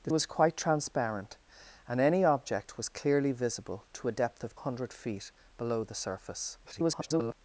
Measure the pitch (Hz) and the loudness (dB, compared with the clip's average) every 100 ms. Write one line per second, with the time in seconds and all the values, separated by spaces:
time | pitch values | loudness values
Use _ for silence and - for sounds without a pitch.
0 | - 156 - - 165 - 170 151 - 143 | 0 0 0 4 4 4 0 0 0 -2
1 | 113 104 98 - _ - - - - 123 | 0 -2 -6 -16 _ -20 -20 -20 -4 2
2 | 139 185 175 139 - 104 - - - - | 4 6 6 4 2 -4 -4 -10 -8 -2
3 | 147 143 139 123 120 - - 95 - - | 2 4 2 0 -2 -2 -8 -10 -10 -4
4 | 123 110 117 - 117 - 143 123 123 - | -4 0 -2 -2 -12 -6 -6 -4 -8 -6
5 | 120 98 - _ - - 117 117 107 - | -6 -6 -10 _ -20 -6 -2 0 -2 -6
6 | 104 95 - - - - - - 165 156 | -6 -6 -8 -10 -10 -12 -18 0 0 0
7 | - 160 226 - | -2 0 0 -4